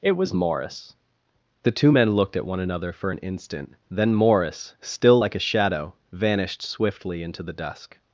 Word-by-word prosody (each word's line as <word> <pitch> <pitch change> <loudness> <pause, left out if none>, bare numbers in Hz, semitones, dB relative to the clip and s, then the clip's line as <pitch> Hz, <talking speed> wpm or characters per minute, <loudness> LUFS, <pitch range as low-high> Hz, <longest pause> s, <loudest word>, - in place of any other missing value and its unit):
It 195 - +3
was 190 0 -2
Morris. 85 -3 -3 0.7
The - - +3
two 145 - +5
men 120 -7 +6
looked 100 -1 +1
at - - -3
one 95 0 -5
another 90 -1 -5
for 95 - -5
an 90 - -5
instant, 95 +2 -9 0.2
then 110 +4 +1
Morris, 110 +1 +2
still 120 0 +5
like 120 - +1
a - - -5
shadow, 95 -9 0 0.2
vanished 100 0 -1
swiftly 95 -5 -4
into 85 0 -10
the - - -10
dusk. - - -11
100 Hz, 175 wpm, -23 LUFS, 90-110 Hz, 0.7 s, men